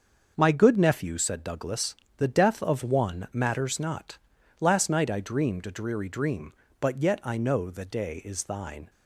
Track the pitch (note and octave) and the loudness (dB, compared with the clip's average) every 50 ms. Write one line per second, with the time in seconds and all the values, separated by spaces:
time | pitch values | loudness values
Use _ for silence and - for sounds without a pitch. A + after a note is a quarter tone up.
0 | _ _ _ _ _ _ _ - D#3 D#3+ D#3 C#3 G3+ B3 A#3+ G3+ F3 D#3+ D3 - | _ _ _ _ _ _ _ 4 4 4 6 8 8 8 8 8 4 4 4 2
1 | - E2+ E2 E2 - - F2+ D#2+ D#2+ E2+ E2+ E2 - E2 G#2 - - - - _ | -4 -8 -4 -4 -2 -4 -4 -6 -6 -10 -8 -8 -6 -8 -6 -4 -6 -8 -8 _
2 | _ _ _ _ C#3+ B2+ - - F3+ A3 A3 - - - D3 B2+ - A#2+ C3 C3+ | _ _ _ _ -2 2 4 6 6 6 4 0 -2 -2 -2 -2 0 0 2 2
3 | A#2+ F#2+ F2 F2+ F#2+ - - A#2+ B2+ A#2+ A#2+ B2+ C3+ C3 - - D3+ E3 D#3 - | 2 0 -4 -8 -10 -6 -4 -2 0 0 0 -2 -4 -4 -4 -4 -4 -6 -6 -8
4 | - - - _ _ _ _ _ _ _ _ _ D#3+ E3+ G3 F#3+ - - D#3 D#3+ | -10 -16 -20 _ _ _ _ _ _ _ _ _ 2 4 4 4 2 0 0 0
5 | D#3 B2+ G#2 G2+ G2 - A2+ C3+ D#3 B2+ F#2+ F2+ F2 G2+ F2+ - G#2+ A#2 A#2 G#2+ | 0 0 -2 -4 -4 -4 -2 0 0 0 -2 -4 -8 -10 -10 -8 -6 -4 -4 -4
6 | G2 F#2 - A#2 C#3 D#3 B2+ E2+ D2+ D2+ _ _ _ _ _ _ - C3+ B2+ C3+ | -6 -6 -6 -4 -4 -4 -4 -6 -10 -14 _ _ _ _ _ _ -2 -2 -2 0
7 | D3+ F3+ G3+ - - B2 A#2 A2+ A#2 B2+ C#3 A2 F2+ F#2 F2+ F#2+ F#2+ F#2+ - A#2 | 0 0 0 0 -4 -4 -4 -2 0 0 0 0 -2 -4 -8 -10 -10 -6 -6 -6
8 | G#2 E2 D#2 F2 - G2+ G2 F2 - - G#2 G2+ F#2+ D#2 D2 D2+ D2 _ _ _ | -4 -4 -6 -10 -10 -10 -8 -8 -8 -8 -8 -8 -8 -10 -12 -14 -16 _ _ _
9 | _ | _